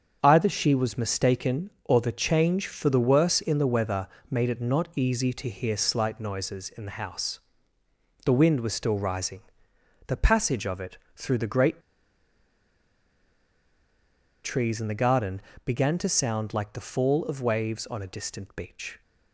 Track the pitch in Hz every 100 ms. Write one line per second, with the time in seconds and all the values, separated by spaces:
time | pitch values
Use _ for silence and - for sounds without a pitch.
0 | _ _ 143 160 190 - 151 135 123 -
1 | 113 - 131 127 131 127 190 _ - 123
2 | 120 - - 160 165 185 - - 139 127
3 | 120 139 175 - - 147 139 120 107 98
4 | 95 - _ 123 123 120 120 139 175 -
5 | 127 120 127 123 120 101 117 104 - 120
6 | 110 110 107 98 95 98 92 - 101 110
7 | 98 - - - _ _ _ _ _ _
8 | _ _ - 127 165 143 113 - 120 104
9 | 98 92 92 92 _ _ _ _ _ _
10 | - 127 - 220 - 117 98 92 92 -
11 | _ - - 120 110 127 135 - _ _
12 | _ _ _ _ _ _ _ _ _ _
13 | _ _ _ _ _ _ _ _ _ _
14 | _ _ _ _ - 135 117 110 110 107
15 | 123 131 98 95 - - - 120 135 175
16 | 190 - 123 110 110 110 104 - - -
17 | 131 147 - 139 120 110 110 110 - 113
18 | 95 107 - - 95 - 90 - - -
19 | _ _ _